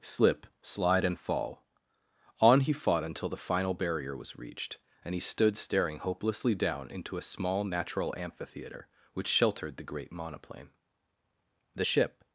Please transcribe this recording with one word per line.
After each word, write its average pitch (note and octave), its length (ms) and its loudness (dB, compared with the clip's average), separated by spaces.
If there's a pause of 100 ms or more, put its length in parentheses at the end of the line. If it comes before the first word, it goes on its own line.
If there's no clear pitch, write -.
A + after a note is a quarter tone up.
Slip, - 460 2 (160)
slide F#2 420 2
and F2+ 120 2
fall! - 460 -4 (760)
On B2 220 8
he D3 120 0
fought E2+ 300 0
until E2 260 -4
the E2 80 -4
final F#2 380 0
barrier D#2+ 420 -2
was - 180 -10
reached - 420 -10 (280)
and F2 80 -4
he F2+ 60 -2
stood - 360 2
staring F2 440 0
hopelessly G#2 560 0
down D#2 340 -2
into F#2+ 280 -8
a - 60 -4
small F#2+ 400 -2
natural F2 540 -2
amphitheater - 680 -10 (240)
which G2 160 -4
sheltered F#2+ 480 2
the - 80 -12
great D2 280 -8
monoplane. E2 580 -10 (1040)
The - 100 0
ship - 400 0 (140)